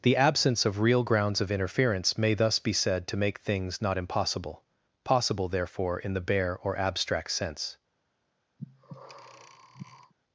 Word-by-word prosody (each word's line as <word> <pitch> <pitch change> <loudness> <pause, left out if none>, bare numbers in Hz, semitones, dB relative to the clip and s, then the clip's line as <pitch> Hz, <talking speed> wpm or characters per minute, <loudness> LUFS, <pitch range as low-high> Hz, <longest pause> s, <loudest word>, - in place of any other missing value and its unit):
The 125 +1 +5
absence 135 -4 +4
of 105 -2 -1
real 120 +3 +4
grounds 105 -3 +1
of 105 -1 -2
interference 100 0 +1
may 110 0 +2
thus 110 +1 +3
be 110 - -3
said 90 -1 +1
to 105 - -4
make 100 0 -1
things 95 -3 -4
not 95 -1 0
impossible, 90 - -3 0.4
possible 110 -7 +1
therefore 90 0 -3
in 100 - -6
the 95 - -3
bare 90 -1 -1
or 95 -1 -2
abstract 95 -2 -2
sense. - - -4
100 Hz, 140 wpm, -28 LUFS, 95-110 Hz, 0.4 s, The